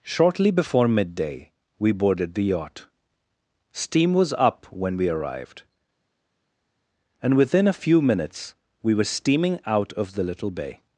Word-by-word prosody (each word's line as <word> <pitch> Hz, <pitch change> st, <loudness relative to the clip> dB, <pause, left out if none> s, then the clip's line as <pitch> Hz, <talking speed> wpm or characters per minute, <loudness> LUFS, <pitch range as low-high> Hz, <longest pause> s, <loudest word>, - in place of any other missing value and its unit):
Shortly 180 Hz, +4 st, +3 dB
before 145 Hz, -10 st, +2 dB
midday 90 Hz, -9 st, -2 dB, 0.3 s
we 110 Hz, 0 st, +2 dB
boarded 95 Hz, -4 st, 0 dB
the 100 Hz, -, -2 dB
yacht. 95 Hz, -2 st, -4 dB, 0.8 s
Steam 170 Hz, +3 st, +1 dB
was 185 Hz, -4 st, +3 dB
up -, -, +1 dB
when 95 Hz, 0 st, -4 dB
we 90 Hz, 0 st, 0 dB
arrived, 70 Hz, -6 st, -6 dB, 1.6 s
and 130 Hz, +1 st, +3 dB
within 160 Hz, +9 st, +4 dB
a 200 Hz, -, +4 dB
few 165 Hz, -2 st, +3 dB
minutes 135 Hz, -, -2 dB, 0.3 s
we 110 Hz, -1 st, +2 dB
were 105 Hz, 0 st, +1 dB
steaming 170 Hz, -, 0 dB
out 105 Hz, -2 st, -1 dB
of 100 Hz, -3 st, -6 dB
the 95 Hz, -3 st, -2 dB
little 90 Hz, +3 st, -6 dB
bay. 90 Hz, -, -10 dB
110 Hz, 140 wpm, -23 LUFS, -, 1.6 s, within